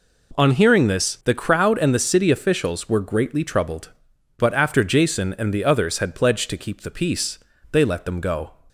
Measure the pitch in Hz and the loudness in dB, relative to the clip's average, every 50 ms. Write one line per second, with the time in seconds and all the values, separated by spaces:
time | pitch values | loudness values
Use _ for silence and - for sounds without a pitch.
0 | _ _ _ _ _ _ - - 139 139 135 135 208 233 240 202 135 104 95 92 | _ _ _ _ _ _ -2 2 2 2 4 4 6 6 6 6 4 2 2 0
1 | - - - - _ - 120 - - - 165 165 185 214 226 - 156 143 123 120 | -2 -4 -6 -4 _ -2 -2 -2 0 0 2 2 2 2 2 2 2 2 2 0
2 | - - - 180 202 175 135 - - 190 180 - - 87 85 85 - - 113 107 | 0 0 0 2 4 2 0 2 0 -2 -2 -2 -2 -4 -6 -6 -4 -2 -2 -2
3 | 95 - 101 107 127 127 - 147 165 - - 101 85 82 80 80 - - _ _ | -2 0 -2 -2 -2 0 -2 -6 -6 -2 -2 -2 -2 -2 -6 -10 -12 -18 _ _
4 | _ _ _ _ _ _ _ _ 120 117 - 135 147 147 - 143 107 92 127 143 | _ _ _ _ _ _ _ _ 0 0 2 0 -2 2 2 0 2 2 2 2
5 | 165 160 - - 95 92 95 - 113 104 98 101 98 135 156 120 87 85 - - | 2 2 0 -4 -4 -4 -4 -4 -4 -2 -2 0 0 0 2 2 0 -2 -2 -4
6 | 107 90 - - 127 123 120 - - - 107 - - - 98 - - - - - | -4 -6 -2 0 0 0 0 0 -4 -8 -8 -8 -8 -10 -12 -10 -12 -14 -6 -4
7 | 175 175 110 - - - - - _ _ _ _ - - - 156 151 110 87 85 | -2 -2 -2 -4 -4 -8 -8 -12 _ _ _ _ -14 0 2 2 2 2 0 -4
8 | - 90 90 87 82 92 85 76 78 - - _ _ - | -4 -6 -6 -4 -2 -2 -2 -4 -6 -10 -14 _ _ -20